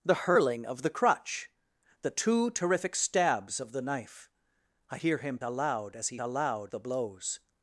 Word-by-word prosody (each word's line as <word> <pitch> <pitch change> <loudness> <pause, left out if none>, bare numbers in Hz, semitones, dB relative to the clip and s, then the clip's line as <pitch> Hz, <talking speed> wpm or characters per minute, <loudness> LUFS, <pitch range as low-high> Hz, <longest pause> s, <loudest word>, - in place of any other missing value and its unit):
The 185 -2 +3
hurling 120 -10 +5
of 130 +2 -7
the 160 - +1
crutch; 355 - +1 0.5
the - - -1
two 230 +2 +3
terrific 185 -4 0
stabs 105 - +3
of 130 - -9
the 135 -1 -4
knife. 135 -5 -6 0.6
"I - - -8
hear 165 -2 +1
him 140 -4 -6
aloud 120 -4 -2
as 115 - -1
he 125 - -11
aloud 120 -4 -2
the - - -7
blows." 125 -7 -4
135 Hz, 165 wpm, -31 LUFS, 120-180 Hz, 0.6 s, hurling